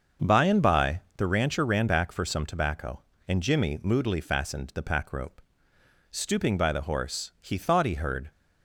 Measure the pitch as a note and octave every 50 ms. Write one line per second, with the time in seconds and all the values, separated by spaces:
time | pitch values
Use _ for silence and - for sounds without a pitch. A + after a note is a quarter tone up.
0 | _ _ _ _ D3 C#3 G#2+ A#2 D3 F#3 G#3 G#3+ D#3+ F#2+ E2+ D2+ C2+ C#2 D#2+ F2
1 | _ _ _ - G#2 F2 F#2 G#2 B2 D3 - - D3+ A#2+ G#2 G#2 A2+ G#2 F2 D#2+
2 | F2 - - - F2+ - - E2 D2 - - E2 D#2 D2+ D2 - - A#1 C#2 -
3 | _ _ _ _ _ - F#2 F#2 E2+ B2+ D3+ D#3 A2 D2 D2 D#2 - F#2+ A2+ C3+
4 | - G#2+ F#2+ D#2+ - - D#2 C#2 C#2+ - - D2 C2+ C2+ _ E2 D2+ - E2+ C#2
5 | - - - C2+ B1+ - _ - _ _ _ _ _ _ _ _ _ _ _ _
6 | _ _ - - - - G3+ G3+ F#3 C#3 G2+ E2+ E2+ D#2 D2 C#2+ C#2 F2 D2+ C2+
7 | B1+ B1+ - - - - _ _ _ - G2+ F#2 - - E3+ F3+ E3 A#2 E2 D2
8 | D#2+ C#2 C2 C2 C2+ D2+ _ _ _ _ _ _